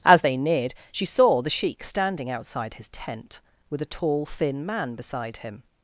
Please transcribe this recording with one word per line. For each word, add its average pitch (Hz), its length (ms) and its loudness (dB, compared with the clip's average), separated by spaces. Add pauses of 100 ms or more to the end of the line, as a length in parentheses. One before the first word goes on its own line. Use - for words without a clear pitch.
As 175 200 10
they 131 160 2
neared 135 360 0 (200)
she - 100 -4
saw 185 380 4
the 147 80 -4
Sheik - 340 -2
standing 190 460 -2
outside 117 460 -6
his - 120 -12
tent, - 540 -12 (280)
with 147 120 -4
a 151 100 -6
tall, 147 340 0
thin 143 400 -4
man 180 300 -6
beside 117 420 -8
him. 110 260 -14 (200)